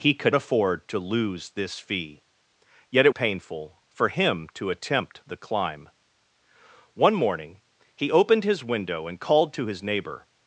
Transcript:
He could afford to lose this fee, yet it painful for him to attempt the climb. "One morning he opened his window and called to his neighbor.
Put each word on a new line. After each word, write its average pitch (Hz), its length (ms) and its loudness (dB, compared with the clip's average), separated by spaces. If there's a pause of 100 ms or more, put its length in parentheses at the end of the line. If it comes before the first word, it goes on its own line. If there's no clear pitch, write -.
He 143 140 2
could 127 200 2
afford 101 540 0
to 107 100 -4
lose 95 520 -4
this - 280 -8
fee, 80 440 -8 (680)
yet 127 140 4
it 143 80 6
painful 90 840 -4
for 117 160 0
him 104 480 0
to 98 160 -4
attempt 113 540 -4
the - 100 -12
climb. 80 540 -6 (1040)
"One 185 220 4
morning 90 460 -2 (360)
he 143 140 -2
opened 208 340 6
his 196 180 0
window 90 440 -4
and 90 120 -8
called 156 360 4
to 131 100 -4
his 98 180 -6
neighbor. 98 440 -6 (200)